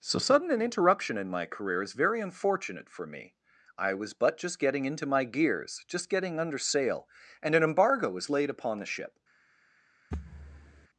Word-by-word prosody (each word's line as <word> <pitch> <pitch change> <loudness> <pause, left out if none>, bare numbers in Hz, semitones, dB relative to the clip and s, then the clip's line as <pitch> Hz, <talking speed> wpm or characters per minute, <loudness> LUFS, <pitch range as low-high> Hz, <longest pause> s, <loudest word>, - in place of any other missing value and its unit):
So - - 0
sudden 290 +6 +4
an 245 -6 +2
interruption 200 - +3
in 100 -2 -5
my 90 -2 -3
career 95 +1 -3
is 100 - -9
very 230 - +2
unfortunate 195 0 -3
for - - -11
me. - - -15 0.4
I 95 0 0
was 105 +2 -7
but - - +2
just 175 +2 -6
getting 140 -1 0
into 150 +3 -4
my 135 -2 +2
gears, 325 - -1
just 175 0 -5
getting 185 -4 -1
under 165 -4 -2
sail, 140 +2 0 0.3
and 155 - -2
an 165 - +7
embargo 185 - +4
was 90 -1 -6
laid 145 0 +1
upon 110 -6 -5
the 100 - -9
ship. - - -7
155 Hz, 175 wpm, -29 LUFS, -, 0.4 s, an